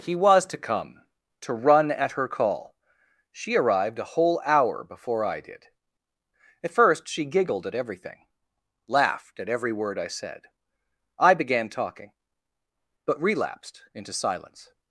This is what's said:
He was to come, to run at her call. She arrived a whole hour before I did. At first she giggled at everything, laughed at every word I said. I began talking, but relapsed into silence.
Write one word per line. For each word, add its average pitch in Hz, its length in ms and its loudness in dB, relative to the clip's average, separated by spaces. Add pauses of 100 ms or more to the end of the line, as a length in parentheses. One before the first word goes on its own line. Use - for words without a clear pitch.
He 175 140 -6
was 190 320 6
to - 100 -10
come, - 460 -6 (380)
to - 120 -6
run 147 380 4
at 139 220 -2
her 131 140 -2
call. - 480 -2 (560)
She - 240 -6
arrived 113 440 2
a 110 40 -6
whole 170 400 0
hour 139 400 2
before 110 400 -6
I 82 180 -4
did. - 260 -20 (960)
At 170 80 -6
first 190 360 4
she - 160 -6
giggled 135 440 -2
at 98 80 -6
everything, 117 500 -8 (600)
laughed - 520 0
at 95 80 -8
every 117 240 -2
word 104 280 -4
I 87 80 -6
said. - 340 -12 (760)
I 185 160 8
began 123 340 -2
talking, 101 440 -8 (920)
but 143 160 -2
relapsed 160 600 -4 (100)
into 104 180 -12
silence. - 600 -6 (180)